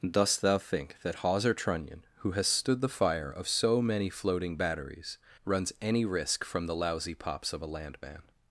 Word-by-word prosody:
dost 100 +2 +4
thou 100 0 +5
think 95 - -5
that - - -3
Hawser 100 +6 +2
Trunnion, 80 -8 -4
who - - -3
has - - +1
stood 130 -1 +4
the 130 - +2
fire 85 - +1
of 65 - -9
so 115 +1 +4
many 105 -4 +1
floating 90 -3 -2
batteries, 75 -4 -4 0.3
runs 95 -2 0
any 115 +2 +2
risk 95 -4 0
from 85 - -4
the 85 - -3
lousy 85 -1 -2
pops - - -5
of - - -6
a 80 - -7
landman? 75 -2 -11
90 Hz, 185 wpm, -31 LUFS, 80-105 Hz, 0.3 s, thou